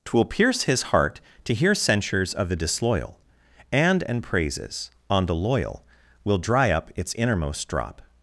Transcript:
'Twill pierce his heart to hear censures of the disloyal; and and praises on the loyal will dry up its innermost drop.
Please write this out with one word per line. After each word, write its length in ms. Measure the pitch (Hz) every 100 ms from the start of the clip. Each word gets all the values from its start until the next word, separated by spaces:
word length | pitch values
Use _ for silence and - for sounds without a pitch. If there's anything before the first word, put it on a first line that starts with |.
'Twill 200 | - 117
pierce 380 | 110 - 240 240
his 200 | - 127
heart 380 | - 87 73 - - -
to 80 | -
hear 220 | 110 175
censures 580 | 208 - 104 - 98 95
of 160 | - 90
the 60 |
disloyal; 640 | 87 82 - 117 98 55 - _ _ _ _ -
and 320 | 131 170 190
and 200 | - 120
praises 680 | - 92 76 67 50 - - _ _
on 160 | 98
the 100 | 90
loyal 480 | 82 101 131 58 - _ _ _ _
will 140 | 101 98
dry 340 | 85 123 123
up 200 | 80 -
its 180 | - 90
innermost 520 | - 120 98 73 73 -
drop. 340 | 73 53 - - _